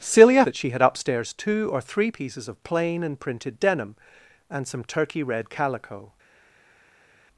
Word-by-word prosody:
Celia 250 +4 +9
that - - -4
she 140 - -4
had 130 +1 -5
upstairs 120 -2 +1
two 210 0 -2
or - - -3
three 210 +2 -1
pieces 135 - -10
of - - -14
plain 170 0 -2
and 150 -5 -6
printed 115 -4 -9
denim 145 - 0 0.5
and 140 -3 -7
some 130 -3 -9
turkey 155 +3 -3
red 115 -4 -5
calico. 120 -9 -6
140 Hz, 155 wpm, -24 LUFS, 125-175 Hz, 0.5 s, Celia